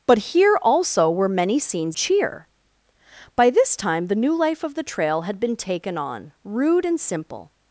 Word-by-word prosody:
But 245 -3 +6
here 390 - +4
also 230 - +3
were 190 +4 +1
many 190 +6 0
scenes 165 - -4
cheer. 380 - -1 0.9
By 245 -1 +6
this - - +3
time 165 +2 -2
the 200 - -1
new 270 +10 +1
life 320 0 -1
of 310 -3 -6
the 320 - -5
trail 160 - -2
had 200 +1 -8
been 235 -1 -2
taken 185 -3 -6
on, 145 0 -8
rude 300 - +1
and 340 -2 -1
simple. 165 - -8
225 Hz, 180 wpm, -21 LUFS, -, 0.9 s, But